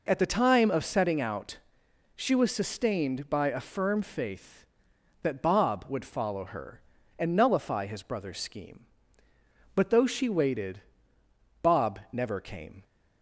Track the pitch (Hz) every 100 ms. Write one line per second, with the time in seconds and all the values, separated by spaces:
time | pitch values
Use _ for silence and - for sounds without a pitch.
0 | - 190 180 202 254 254 220 165 - 202
1 | 175 156 117 104 - - _ _ _ _
2 | _ - - 262 240 - 196 - 233 190
3 | 143 131 143 147 143 127 - - 190 214
4 | 196 - 113 95 - - _ _ _ _
5 | _ _ 165 135 160 202 147 101 143 131
6 | - 139 110 98 92 92 65 - _ _
7 | _ - 165 175 247 185 - 110 98 104
8 | - 113 95 85 - 104 85 - 120 _
9 | _ _ _ _ _ _ _ - 190 233
10 | 254 - 254 180 139 117 95 98 _ _
11 | _ _ _ _ _ _ 165 165 110 98
12 | - 120 123 98 - 90 78 98 _ _
13 | _ _